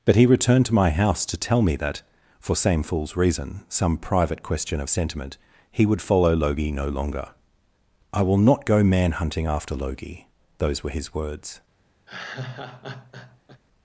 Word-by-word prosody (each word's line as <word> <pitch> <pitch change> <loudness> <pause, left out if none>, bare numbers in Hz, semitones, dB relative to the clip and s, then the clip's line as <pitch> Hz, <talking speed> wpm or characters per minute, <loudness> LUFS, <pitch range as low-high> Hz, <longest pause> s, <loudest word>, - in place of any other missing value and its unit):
But 110 - +6
he 120 +3 +8
returned 125 0 +5
to 115 - -6
my 95 -5 +5
house 100 +7 +1
to - - -4
tell 120 +1 +1
me 90 -9 +2
that, 75 -1 -5 0.4
for - - -3
same 80 -3 +1
fool's 80 -2 -5
reason, 90 +2 -1
some 85 -4 0
private - - -1
question - - -4
of 70 - -6
sentiment, - - -4 0.3
he 110 - +3
would 105 0 +1
follow 90 -4 +3
Logie 75 -1 -1
no 70 0 -4
longer. 70 0 -6 0.8
'I 105 - +1
will 95 +1 +2
not 140 +7 +5
go 105 -2 +4
man 90 -3 +3
hunting 80 0 -4
after 75 -1 -4
Logie' 65 0 -10 0.3
those 70 -2 -2
were - - -6
his - - -8
words." 75 -1 -8
85 Hz, 160 wpm, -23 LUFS, 75-105 Hz, 0.8 s, he